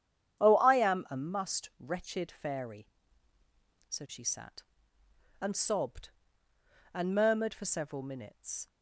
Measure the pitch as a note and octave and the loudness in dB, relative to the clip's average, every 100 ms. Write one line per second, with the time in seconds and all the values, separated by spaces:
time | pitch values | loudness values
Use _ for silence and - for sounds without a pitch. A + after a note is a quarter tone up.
0 | _ _ _ _ G#3 G#3+ B3+ C4 G#3 F#3 | _ _ _ _ 8 8 8 6 4 2
1 | - C3 D3+ G3 F#3+ - - _ B2+ F3 | -2 -6 -4 -6 -6 -8 -10 _ -8 -8
2 | - F#3+ E3+ - D3 C3+ B2 G#2+ - _ | -6 -8 -8 -8 -6 -6 -8 -12 -20 _
3 | _ _ _ _ _ _ _ _ _ - | _ _ _ _ _ _ _ _ _ -12
4 | D3 - A#2+ - A2 - _ _ _ _ | -12 -8 -8 -8 -10 -18 _ _ _ _
5 | _ _ _ - G3 G3 - G3+ C3 - | _ _ _ -6 -4 -4 -2 -2 -2 -6
6 | - _ _ _ _ _ _ _ _ F#3 | -18 _ _ _ _ _ _ _ _ -4
7 | F3+ G3 A3 A3 A3 - G3 F3 D3 C#3 | 0 4 4 4 -2 -6 -6 -6 -6 -8
8 | C3+ C3 G#2 _ - - - _ | -8 -10 -12 _ -12 -12 -12 _